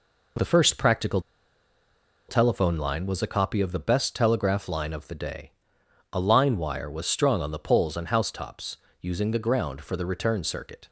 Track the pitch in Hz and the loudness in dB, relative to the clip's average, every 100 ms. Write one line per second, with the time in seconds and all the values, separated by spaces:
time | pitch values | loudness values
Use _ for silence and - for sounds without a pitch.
0 | _ _ _ - - 170 151 - 123 113 | _ _ _ -4 4 4 4 2 2 2
1 | 107 98 - _ _ _ _ _ _ _ | 0 -2 -4 _ _ _ _ _ _ _
2 | _ _ - 120 120 110 90 82 71 76 | _ _ -2 2 2 4 0 2 -2 -2
3 | 95 95 110 104 95 104 92 92 - 131 | -4 -2 -2 0 0 0 -2 -2 0 0
4 | - - 113 113 98 98 - 80 76 78 | 0 0 2 2 0 -2 -2 -4 -4 -6
5 | - 76 76 - - _ _ _ _ _ | -10 -8 -8 -10 -16 _ _ _ _ _
6 | _ 92 95 117 143 104 78 67 73 76 | _ -2 4 6 4 0 -2 -4 -6 -6
7 | - - 143 101 73 76 - 117 82 85 | -6 0 2 2 -2 -6 2 2 2 -4
8 | 85 113 - - - - - - _ _ | -2 -2 -2 -6 -12 -12 -14 -14 _ _
9 | 90 87 104 113 110 127 76 69 - 87 | -6 -2 0 0 0 0 -2 -6 -2 -2
10 | 90 90 113 110 82 - - - - | 0 0 0 0 -2 -6 -10 -18 -18